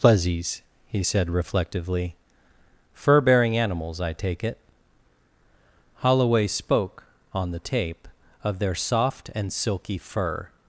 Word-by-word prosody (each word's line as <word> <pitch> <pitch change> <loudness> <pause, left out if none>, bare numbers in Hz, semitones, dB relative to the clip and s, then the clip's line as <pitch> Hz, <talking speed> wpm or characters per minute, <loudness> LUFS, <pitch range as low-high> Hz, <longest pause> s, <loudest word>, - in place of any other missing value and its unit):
Fuzzies," 90 -7 +4 0.2
he 100 - -2
said 90 -1 +2
reflectively. 90 0 -2 0.8
"Fur 145 +1 +6
bearing 120 -4 +5
animals, 85 -7 -2
I 85 -2 -2
take 90 +3 -4
it?" 115 - -3 1.4
"Holloway 120 -4 +4
spoke, - - -1 0.3
on 95 -2 -2
the 85 - -6
tape, 85 0 -3 0.3
of 105 -3 -3
their 95 -4 0
soft 120 +6 0
and 100 -3 -3
silky 100 -2 -2
fur." - - -4
95 Hz, 120 wpm, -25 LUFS, 85-115 Hz, 1.4 s, Fur